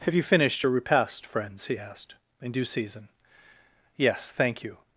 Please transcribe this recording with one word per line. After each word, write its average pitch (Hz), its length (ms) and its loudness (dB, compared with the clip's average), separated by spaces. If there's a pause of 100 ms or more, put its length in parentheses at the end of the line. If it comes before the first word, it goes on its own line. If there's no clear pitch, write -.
"Have 165 140 -2
you 170 80 2
finished 151 400 4
your 131 100 2
repast, 127 540 2
friends?" 101 400 -6
he 117 120 -4
asked, 101 400 -14 (240)
in 123 120 -10
due 127 120 -2
season. 107 460 -6 (880)
"Yes, - 360 2
thank 123 300 0
you." 107 160 -12 (180)